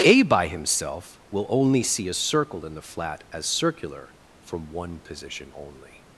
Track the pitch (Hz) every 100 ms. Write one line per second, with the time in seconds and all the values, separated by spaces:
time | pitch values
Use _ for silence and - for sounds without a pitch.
0 | 156 254 190 107 85 85 76 - 76 76
1 | - - - 101 101 120 135 135 110 -
2 | 90 87 - 156 147 90 78 78 - -
3 | 82 76 - 80 78 - 165 - 80 69
4 | 65 - - - - 87 78 82 87 80
5 | - 78 76 - 69 69 71 67 - -
6 | -